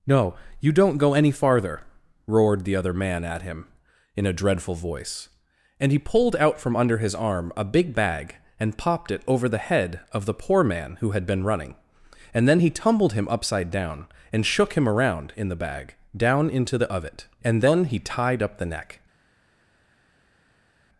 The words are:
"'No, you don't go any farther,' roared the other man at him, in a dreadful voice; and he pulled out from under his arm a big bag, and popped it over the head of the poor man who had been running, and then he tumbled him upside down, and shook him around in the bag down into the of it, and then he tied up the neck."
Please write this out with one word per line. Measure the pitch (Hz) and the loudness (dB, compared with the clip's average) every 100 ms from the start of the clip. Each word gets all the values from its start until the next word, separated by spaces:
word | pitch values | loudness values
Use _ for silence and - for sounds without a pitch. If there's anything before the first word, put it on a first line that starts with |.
| - | 2
"'No, | 139 98 - - - | 2 2 -6 -18 -2
you | 147 | 2
don't | 160 196 143 | 4 4 4
go | 143 | 4
any | 143 151 | 4 2
farther,' | 131 139 123 95 78 - - _ _ | 4 2 2 0 -8 -14 -20 _ _
roared | - 110 107 101 | 0 4 4 2
the | 95 | 0
other | 95 92 | -2 0
man | 90 98 87 | -2 -2 -2
at | 85 82 | -4 -8
him, | 92 80 - _ _ _ _ | -8 -12 -14 _ _ _ _
in | - | -2
a | 98 | -2
dreadful | 85 98 92 - | 2 0 0 -2
voice; | 85 85 71 - - - _ _ _ _ _ | -6 -6 -8 -10 -14 -16 _ _ _ _ _
and | 139 | 0
he | 143 | 0
pulled | - 220 240 - | 2 2 2 4
out | 151 - | 2 2
from | 127 | -2
under | 113 123 110 | 0 2 2
his | 110 | -2
arm | 98 110 92 85 | -2 -2 -2 -4
a | - | -6
big | 98 143 175 | 0 0 0
bag, | 113 101 80 73 - _ _ | -2 -2 -2 -10 -20 _ _
and | 110 - | -4 -2
popped | 170 170 - | -2 -2 -4
it | 95 - | -6 -2
over | 131 123 | 0 0
the | 107 | -4
head | - 165 90 82 - | 0 0 0 -6 -8
of | 110 | -6
the | 98 | -4
poor | - - 190 | -6 0 2
man | 135 85 69 90 | 4 0 -8 -6
who | 110 | -2
had | 101 90 | -2 -2
been | 95 | -2
running, | 95 98 67 - _ _ _ - - | 0 -2 -6 -16 _ _ _ -20 -4
and | 117 123 | 2 4
then | 170 | 6
he | 170 | 4
tumbled | - 220 226 180 | 2 2 4 2
him | 107 101 | 2 -2
upside | 113 - 101 87 | -4 -2 -4 -2
down, | 98 85 73 - - _ | -4 -6 -8 -16 -20 _
and | 110 107 | -2 0
shook | - 202 | 2 2
him | - 127 | 2 2
around | 107 131 82 73 - | 2 0 -2 -8 -8
in | 98 | -6
the | 85 | -4
bag | 82 69 67 _ _ 101 | -8 -8 -14 _ _ -2
down | 117 139 156 | 2 2 0
into | 131 120 123 | -2 -2 -2
the | 120 | -2
of | 95 | -4
it, | 78 - - _ | -8 -16 -20 _
and | 120 113 | 0 2
then | 127 170 | 4 2
he | 170 110 | 0 -4
tied | - - 123 127 | -6 -4 -2 -2
up | 104 - | -4 -4
the | 87 | -8
neck." | 80 - - _ _ _ _ _ _ _ _ _ _ _ _ _ _ _ _ _ _ _ | -8 -12 -20 _ _ _ _ _ _ _ _ _ _ _ _ _ _ _ _ _ _ _